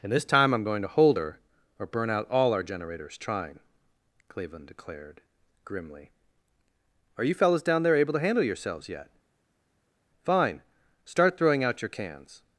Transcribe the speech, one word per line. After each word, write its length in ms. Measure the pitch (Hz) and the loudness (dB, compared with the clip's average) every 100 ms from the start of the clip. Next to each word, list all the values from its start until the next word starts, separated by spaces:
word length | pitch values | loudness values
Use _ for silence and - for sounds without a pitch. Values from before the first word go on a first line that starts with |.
"And 80 | 101 | 0
this 140 | 135 | -2
time 280 | - 143 135 | 4 4 6
I'm 100 | 120 | 2
going 180 | 104 104 | 0 -4
to 60 | 98 | -2
hold 300 | - 156 | 4 6
her 240 | 107 78 - _ _ _ _ | 4 -4 -10 _ _ _ _
or 80 | 95 | -6
burn 220 | 117 113 | -4 -2
out 200 | 107 107 | -2 0
all 220 | 127 127 | 2 2
our 100 | 101 | 2
generators 540 | 92 92 85 82 73 - | -4 -10 -10 -12 -14 -12
trying," 420 | - 104 80 71 _ _ _ _ _ _ _ | -6 -6 -6 -14 _ _ _ _ _ _ _
Cleveland 380 | - 85 80 71 | -12 -12 -12 -18
declared, 540 | - - 76 73 76 _ _ _ _ | -18 -16 -14 -16 -20 _ _ _ _
grimly. 480 | - 95 80 73 73 _ _ _ _ _ _ _ _ _ _ - | -10 -10 -10 -16 -20 _ _ _ _ _ _ _ _ _ _ -4
"Are 80 | |
you 100 | 123 | -2
fellows 280 | 175 185 170 | 2 2 4
down 200 | - 165 | 2 2
there 140 | 165 151 | 4 4
able 160 | 147 | 2
to 80 | 151 | 2
handle 220 | 180 240 | 0 0
yourselves 440 | 131 92 104 82 78 | -2 -2 -6 -8 -10
yet? 220 | 78 - _ _ _ _ _ _ _ _ _ _ _ | -12 -14 _ _ _ _ _ _ _ _ _ _ _
Fine! 400 | - 185 135 76 _ _ _ _ - | 0 2 2 -2 _ _ _ _ -4
Start 320 | - 180 185 | 2 2 4
throwing 260 | 165 139 | 2 2
out 200 | 127 117 | 0 -2
your 60 | 107 | -8
cans!" 520 | - 95 71 - - _ | -8 -10 -12 -20 -20 _